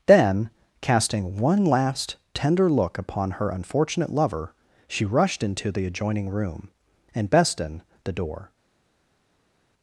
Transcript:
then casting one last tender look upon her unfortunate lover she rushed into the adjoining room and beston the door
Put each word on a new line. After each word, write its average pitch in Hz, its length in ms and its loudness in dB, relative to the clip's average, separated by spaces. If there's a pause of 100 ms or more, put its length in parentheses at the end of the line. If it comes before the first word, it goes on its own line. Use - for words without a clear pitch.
then 113 440 6 (320)
casting 104 560 0
one 175 280 2
last 135 520 0 (160)
tender 175 360 2
look 113 280 0
upon 98 360 -4
her 101 180 -4
unfortunate 139 600 -2
lover 101 420 -2 (340)
she - 180 -4
rushed 135 380 0
into 101 280 -4
the 95 140 -4
adjoining 101 440 -4
room 95 420 -6 (440)
and 107 140 -2
beston 80 540 2 (220)
the 95 80 -4
door 85 380 -8 (1300)